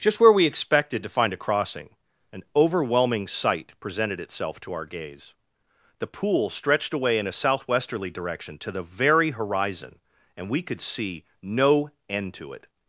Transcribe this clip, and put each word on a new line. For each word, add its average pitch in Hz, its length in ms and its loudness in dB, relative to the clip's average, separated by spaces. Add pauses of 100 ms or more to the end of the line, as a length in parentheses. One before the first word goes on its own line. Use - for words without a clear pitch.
Just 208 180 2
where 226 120 12
we 190 160 6
expected 143 560 0
to 104 60 -8
find 113 220 2
a 92 60 -6
crossing, 98 540 -4 (420)
an 95 80 -12 (140)
overwhelming 123 720 4
sight 92 520 -2
presented 101 400 -4
itself 82 420 -8
to 92 120 -10
our 80 140 -8
gaze; 78 480 -14 (640)
the 110 80 -6
pool 165 420 -2
stretched - 420 -2
away 127 280 0
in 101 80 -4
a 92 40 -4
southwesterly 123 800 -2
direction 87 480 -8
to - 160 -10
the 92 100 -6
very 139 500 2
horizon, 101 640 -4 (400)
and 92 100 -8
we 131 140 -2
could 117 180 -8
see 92 460 -6 (160)
no 139 480 2 (180)
end 98 240 -4
to 69 220 -14
it! - 120 -18 (220)